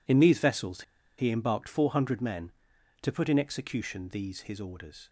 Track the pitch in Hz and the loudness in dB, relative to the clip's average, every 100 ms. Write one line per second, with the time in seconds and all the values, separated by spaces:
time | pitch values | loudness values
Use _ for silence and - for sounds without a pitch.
0 | - 135 170 160 143 - 98 90 - _ | 4 6 8 6 2 0 -8 -10 -16 _
1 | _ _ 123 113 113 107 - - 143 143 | _ _ -2 0 0 -2 -4 0 2 2
2 | 131 117 120 90 85 _ _ _ _ _ | 0 -2 -2 -4 -10 _ _ _ _ _
3 | - 151 156 143 143 - - 123 - 101 | -6 -2 2 2 0 -8 -6 -6 -6 -10
4 | 90 104 98 95 - 104 95 90 82 - | -8 -8 -8 -10 -12 -10 -10 -12 -16 -18
5 | - | -20